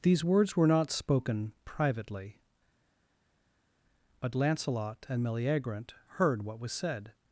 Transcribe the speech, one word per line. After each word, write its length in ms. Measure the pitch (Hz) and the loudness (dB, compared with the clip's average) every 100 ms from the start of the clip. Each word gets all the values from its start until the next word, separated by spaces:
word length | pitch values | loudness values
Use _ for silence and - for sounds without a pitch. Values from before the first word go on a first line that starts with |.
These 200 | 175 175 | 4 4
words 320 | 165 196 208 | 4 2 4
were 100 | - | 4
not 240 | 160 160 156 | 4 4 2
spoken 600 | - - 135 127 110 107 _ | -4 0 0 2 -4 -4 _
privately, 760 | - - 147 113 107 101 98 - _ _ _ _ _ _ _ _ _ _ _ _ _ _ _ _ _ _ | -16 -2 -2 -2 -8 -10 -12 -18 _ _ _ _ _ _ _ _ _ _ _ _ _ _ _ _ _ _
but 160 | 127 | -4
Lancelot 720 | 127 143 160 - 117 107 110 - | 0 2 2 -2 -2 -4 -8 -6
and 120 | 123 | -2
Meleagrant 720 | 120 113 123 151 123 104 117 - _ - | 0 0 0 0 -2 -8 -10 -18 _ 2
heard 260 | 180 117 | 2 2
what 160 | 104 110 | -4 -8
was 140 | 117 | -8
said. 400 | - 175 120 107 _ _ | -4 -4 -6 -10 _ _